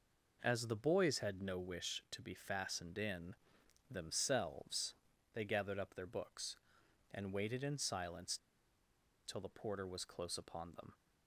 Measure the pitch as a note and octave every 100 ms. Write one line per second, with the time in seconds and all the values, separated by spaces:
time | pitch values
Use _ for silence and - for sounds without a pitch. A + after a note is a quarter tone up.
0 | _ _ _ _ A#2 A#2+ A#2 G#2+ D3 F#3
1 | F3 - G#2 F#2+ G2 F#2 F#2 E2+ - -
2 | - - - F#2 - G2 F#2+ - E2+ F2+
3 | G#2+ F2+ E2+ - - - - - _ A2
4 | D#2+ - - B2+ E2 C#2 - - - -
5 | _ _ _ - G#2 G#2+ G2+ G2 F#2+ -
6 | F2+ G#2 - - - - - - - _
7 | _ - G2 G2 G#2+ B2 C#3+ C#3+ - F#2+
8 | F2 F2 F#2 - _ _ _ _ _ _
9 | _ _ - A2 F#2+ - A2+ G2 F#2+ F2+
10 | - - F2 - - E2+ E2+ - - -
11 | _ _